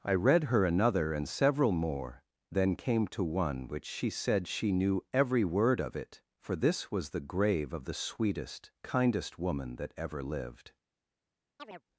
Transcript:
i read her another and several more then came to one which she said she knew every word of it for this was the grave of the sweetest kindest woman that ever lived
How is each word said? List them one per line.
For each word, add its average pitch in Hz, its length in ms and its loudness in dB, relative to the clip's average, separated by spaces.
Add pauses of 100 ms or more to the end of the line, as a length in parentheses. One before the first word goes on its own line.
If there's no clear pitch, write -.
i 98 120 2
read 139 300 4
her 113 200 4
another 87 480 2
and 76 160 -4
several 139 420 2
more 71 520 -2 (280)
then 95 240 2
came 110 340 0
to - 140 -4
one 78 440 -2
which 73 180 -8
she - 240 -4
said 101 380 0
she - 240 -2
knew 95 420 2
every 127 300 2
word 101 360 2
of 67 160 -4
it - 280 -10 (160)
for - 160 -4
this 120 360 0
was 87 200 -4
the 85 100 -4
grave 82 500 0
of 71 140 -6
the 80 80 -6
sweetest - 800 -4 (100)
kindest 123 560 0
woman 71 380 -2
that 71 220 -8
ever 76 260 -6
lived 65 480 -6 (1300)